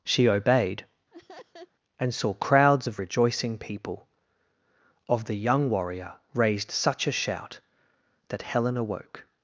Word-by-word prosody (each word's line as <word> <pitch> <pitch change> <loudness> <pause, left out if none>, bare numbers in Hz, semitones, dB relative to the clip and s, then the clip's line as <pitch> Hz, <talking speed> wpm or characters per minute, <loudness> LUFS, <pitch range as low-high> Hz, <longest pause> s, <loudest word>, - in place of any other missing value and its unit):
She 125 -2 +4
obeyed, 105 -1 +2 1.1
and 125 -2 -2
saw 105 - -1
crowds 140 +5 +5
of 110 -5 -6
rejoicing 115 +3 0
people, 105 0 -10 1.0
of 120 -2 0
the 110 -2 -5
young 125 +6 +2
warrior 90 -3 -4 0.2
raised 105 -4 +1
such - - 0
a - - 0
shout, - - -4 0.7
that - - -7
Helen 120 +1 -1
awoke. 110 -3 -7
115 Hz, 120 wpm, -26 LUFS, 100-125 Hz, 1.1 s, crowds